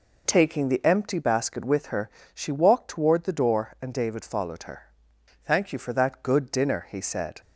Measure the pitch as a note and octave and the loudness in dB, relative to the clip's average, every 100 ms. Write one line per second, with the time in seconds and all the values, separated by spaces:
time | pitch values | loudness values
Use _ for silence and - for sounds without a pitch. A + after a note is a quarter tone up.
0 | _ _ - F#3+ D#3 D#3 C3+ C3 D#3 G3 | _ _ 2 4 4 2 0 2 4 2
1 | G#3 F3 C3 A2+ - A#2+ A#2 C#3+ - G#2+ | 0 -2 0 0 -2 -8 0 -2 0 -6
2 | A2 - - - - C#3+ F3 B3 - - | -6 -12 -20 -12 -8 2 4 4 0 -2
3 | D3+ E3 F3+ D#3 A#2+ A2 A2 - C3 B2+ | 2 2 0 0 2 2 -2 -10 -8 -4
4 | A#2 A2 - A2 F2 E2 - C#2+ - _ | -4 -4 -6 -4 -4 -8 -14 -16 -18 _
5 | _ _ _ _ - D#3+ G3 C3 - A#2+ | _ _ _ _ -2 -2 0 -8 -4 0
6 | C3 - - C#3 B2+ B2+ C#3 G2 - G2+ | 0 0 0 0 0 -2 0 -2 -6 -10
7 | - F#2+ D#2+ - _ | -6 -6 -6 -10 _